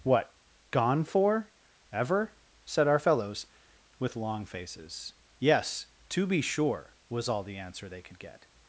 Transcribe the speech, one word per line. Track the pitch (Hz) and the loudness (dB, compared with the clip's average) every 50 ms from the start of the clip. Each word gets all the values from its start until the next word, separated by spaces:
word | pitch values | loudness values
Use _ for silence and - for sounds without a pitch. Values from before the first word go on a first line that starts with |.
| - | 4
"What? | 131 131 113 - - _ _ _ _ _ _ _ _ | 4 4 4 4 -2 _ _ _ _ _ _ _ _
Gone | - 131 117 120 135 156 156 | 2 2 4 4 4 2 0
for | - - 196 196 202 214 220 214 - _ _ _ _ _ _ _ _ - | 2 2 4 4 4 2 0 -4 -8 _ _ _ _ _ _ _ _ -2
ever?" | 104 127 131 180 202 220 220 - _ _ _ _ _ _ | -2 0 2 0 0 0 -4 -8 _ _ _ _ _ _
said | - - 160 147 | -4 0 2 4
our | 143 147 | 4 4
fellows, | 147 - 175 156 123 104 101 107 - - _ _ _ _ _ _ _ _ _ _ | 4 4 4 4 4 2 -4 -8 -10 -12 _ _ _ _ _ _ _ _ _ _
with | _ 127 123 - | _ -4 -4 -2
long | 117 110 110 107 107 101 | -4 -4 -4 -4 -6 -8
faces. | - - 92 90 - - 87 80 82 - - - - - _ _ _ _ _ | -8 -10 -10 -10 -10 -14 -16 -14 -14 -14 -14 -14 -16 -18 _ _ _ _ _
"Yes, | 127 147 151 117 - - - - - _ _ _ - | 4 4 4 4 2 -2 -8 -10 -12 _ _ _ -14
to | _ - 180 196 | _ -2 -2 0
be | 190 196 160 | 2 0 0
sure," | 127 - - - 151 143 107 80 - - _ _ _ _ | 0 -2 -2 0 0 0 0 -2 -8 -16 _ _ _ _
was | 120 120 113 | -6 -4 -2
all | 123 110 104 92 | -2 -2 -2 -4
the | 101 98 | -6 -10
answer | 98 95 90 87 - 101 95 | -10 -10 -10 -12 -12 -12 -12
they | 90 90 | -14 -14
could | 87 - 95 | -16 -18 -18
get. | - - 82 - - - _ _ - _ | -18 -18 -18 -18 -20 -20 _ _ -20 _